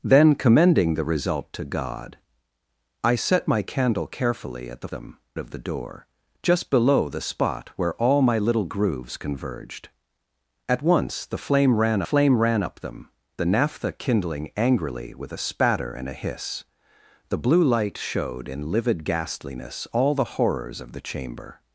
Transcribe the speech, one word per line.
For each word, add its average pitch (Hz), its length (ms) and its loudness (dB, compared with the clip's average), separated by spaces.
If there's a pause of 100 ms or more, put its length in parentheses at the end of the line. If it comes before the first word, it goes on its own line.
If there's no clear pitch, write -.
Then 147 300 8
commending 123 600 6
the 80 80 -2
result 76 500 -2
to - 100 -8
God, 65 540 -6 (840)
I 120 120 2
set - 320 0
my 113 140 2
candle 104 460 -2
carefully 64 640 -4
at 60 120 -12
the - 80 -10
them 58 300 -10 (200)
of 64 120 -8
the - 80 -8
door, 62 480 -8 (360)
just - 280 2
below 120 380 4
the 76 140 -6
spot 71 540 -4
where 87 180 0
all 131 260 2
my 123 180 4
little 107 280 0
grooves 78 500 -2
converged. 67 720 -8 (800)
At 127 140 0
once 143 420 2
the 104 140 -6
flame 139 380 4
ran 110 260 2
flame 143 360 4
ran 113 260 2
up - 180 -6
them, 58 300 -10 (260)
the 85 100 0
naphtha 113 460 2
kindling 82 640 -2
angrily 73 580 0
with 67 180 -10
a 80 60 -10
spatter 101 540 -2
and 65 160 -8
a 69 60 -8
hiss. - 500 -8 (640)
The 95 100 -2
blue 143 240 4
light 117 360 0
showed 64 500 -6
in 73 240 -4
livid 107 320 0
ghastliness 71 880 -6
all 135 220 2
the 127 200 -2
horrors 65 460 -2
of 60 120 -12
the 67 100 -10
chamber. 60 580 -10 (140)